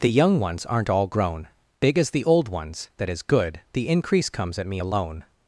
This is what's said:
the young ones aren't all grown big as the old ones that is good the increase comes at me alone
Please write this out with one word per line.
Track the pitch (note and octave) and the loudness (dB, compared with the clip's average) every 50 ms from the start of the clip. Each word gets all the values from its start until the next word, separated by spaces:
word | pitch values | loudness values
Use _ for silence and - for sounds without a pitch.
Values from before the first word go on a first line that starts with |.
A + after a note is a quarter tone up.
the | - A#2+ | 2 4
young | A2+ C3 D#3 F#3+ G3+ D3 | 4 4 4 4 4 2
ones | G2 F2 E2+ E2+ - | 0 -2 -4 -6 -6
aren't | - A#2+ A#2 G#2 - | -2 -2 -2 0 2
all | G2 F#2+ G2 | 2 2 0
grown | F#2 - G#2+ G2 F2 E2 D#2+ D#2+ - _ _ _ _ _ _ | 0 0 0 0 0 -2 -6 -12 -14 _ _ _ _ _ _
big | - C3+ C#3+ | 2 2 4
as | F3 D#3 - | 2 0 0
the | - D3 A#2 | -2 -2 2
old | D#3+ E3 E3+ D#3 | 4 4 4 4
ones | A2 F2+ E2 D#2 D#2 D#2 - - - _ | 0 -6 -6 -8 -8 -12 -12 -14 -16 _
that | - G#2 F2+ | -6 -6 -4
is | F2+ D#2+ - | -4 -6 0
good | - C#3+ B2 F2+ E2 D#2 - _ _ - | 2 2 2 2 0 -4 -12 _ _ -6
the | C3 A#2 B2+ | -4 -2 0
increase | E3 F3 - - G3+ F#3 - - | 0 0 0 2 0 0 0 -2
comes | - - F#2+ F2 E2+ - | -4 -6 -6 -4 -6 -6
at | F#2 | -6
me | F#2+ G2 | -6 -6
alone | F#2 F2+ F#2 G2 G2+ F2+ D#2+ D#2+ D#2+ - _ _ _ _ | -4 -4 -2 0 -2 -2 -2 -8 -12 -14 _ _ _ _